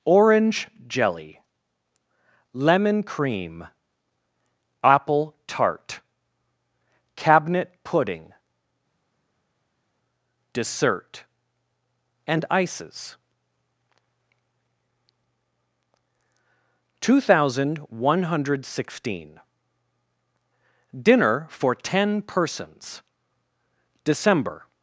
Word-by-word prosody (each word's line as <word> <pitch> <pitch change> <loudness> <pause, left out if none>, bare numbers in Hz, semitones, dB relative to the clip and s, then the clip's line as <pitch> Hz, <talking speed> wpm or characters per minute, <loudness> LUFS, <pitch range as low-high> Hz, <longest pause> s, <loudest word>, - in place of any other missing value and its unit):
Orange 215 +5 +5 0.2
Jelly. 85 -11 -3 1.1
Lemon 190 +10 +2
Cream. 95 - -6 1.1
Apple 145 +2 +3
Tart. - - -3 1.2
Cabinet 170 +3 +3
Pudding. 80 - -3 2.2
DESSERT - - -3 1.0
AND 160 +1 -1
ICES. 180 -1 -4 3.8
Two 260 +5 +4
thousand 145 - +2
one 145 +6 -1
hundred 145 -5 -2
sixteen. 80 -9 -9 1.6
DINNER 160 - +4
FOR 130 -3 -1
ten 205 +8 -1
PERSONS 170 -7 -6 1.0
(December). 155 +1 0
155 Hz, 50 wpm, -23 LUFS, 130-185 Hz, 3.8 s, Orange